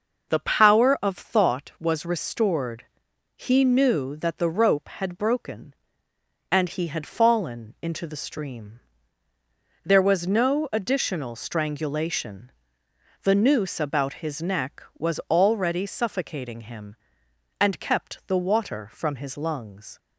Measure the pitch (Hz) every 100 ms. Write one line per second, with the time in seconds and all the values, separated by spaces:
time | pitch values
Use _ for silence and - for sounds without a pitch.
0 | _ _ _ - - - 214 214 254 277
1 | 202 185 - 226 170 127 - _ 160 160
2 | 170 175 - - 214 160 127 117 _ _
3 | _ _ _ _ - 262 262 247 269 170
4 | 131 151 170 - 170 175 226 147 - -
5 | 190 180 214 247 - 107 147 _ _ _
6 | _ _ _ _ _ 185 180 - 170 160
7 | 151 - 233 226 156 120 110 - 165 160
8 | 160 147 - - 147 120 104 113 _ _
9 | _ _ _ _ _ _ _ _ 160 196
10 | 190 190 175 208 254 285 311 214 190 262
11 | - 165 127 117 - 165 151 147 151 151
12 | 165 - 110 98 123 _ _ _ _ _
13 | _ _ 196 196 233 285 190 - 147 151
14 | 135 - 156 147 170 180 131 - - _
15 | 165 160 - 170 196 220 175 170 196 -
16 | 233 - 160 151 120 113 107 113 104 104
17 | _ _ _ _ _ _ 202 - - 214
18 | _ - _ 185 180 220 208 107 104 -
19 | 156 127 135 147 160 147 107 98 - -
20 | _